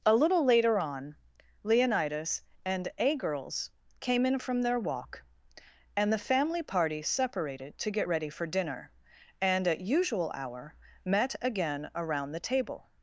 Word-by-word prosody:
A 215 - +7
little 325 +7 +5
later 230 -4 +6
on, 145 -2 -5 0.5
Leonidas 210 -10 +2 0.2
and 185 -1 -1
a 280 +4 +3
girls 150 - -3 0.3
came 250 0 +2
in 260 +1 +2
from 250 -1 -1
their 245 0 +2
walk, 230 - -5 0.7
and 205 +1 +3
the 220 - +3
family 285 +10 +1
party 160 - 0
separated 155 - -2
to 215 - -2
get 210 -3 -1
ready 160 -3 -1
for 165 +3 -5
dinner, 160 - -3 0.5
and 185 -1 +3
at 165 0 +2
usual 220 - +1
hour 130 +2 -8 0.3
met 205 +8 +2
again 165 - -2
around 150 -4 -2
the 165 - -5
table. 260 +4 -2
190 Hz, 145 wpm, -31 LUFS, 155-245 Hz, 0.7 s, A